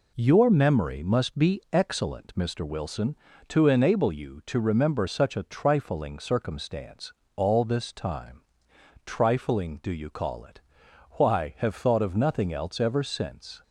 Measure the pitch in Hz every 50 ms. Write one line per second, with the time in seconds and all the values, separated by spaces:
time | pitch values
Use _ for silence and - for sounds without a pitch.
0 | _ _ _ - 117 123 151 208 240 247 202 143 139 147 147 117 82 67 65 69
1 | 78 90 110 123 127 - _ 139 151 180 190 - _ _ - 165 190 - - -
2 | - 78 65 58 - - - 90 87 85 - - 82 73 76 78 76 76 - -
3 | 104 131 151 _ _ _ - - - _ - 160 156 147 135 123 127 160 220 214
4 | 139 104 80 73 73 67 69 73 _ - - 123 110 110 107 113 139 160 151 117
5 | 98 87 - - 143 127 - 110 92 _ - - - 143 147 143 - - 95 78
6 | 76 73 73 73 - - 123 120 - - 78 71 - - - 73 64 - - _
7 | - - - _ _ _ _ - 98 98 107 117 117 110 117 120 - - - -
8 | - 98 90 65 60 60 64 - _ _ _ _ _ _ _ _ - _ _ -
9 | _ - - - 117 113 120 131 - - 123 101 87 82 76 73 - 101 90 78
10 | 76 78 _ - 85 71 58 58 57 - - - _ _ _ _ _ _ _ -
11 | - _ - - 147 120 110 90 78 73 - - - 113 - - - 127 117 110
12 | 107 95 85 104 127 156 - - 104 87 80 73 78 87 - - 120 113 120 143
13 | 139 - - - 95 71 64 - - - - - _ _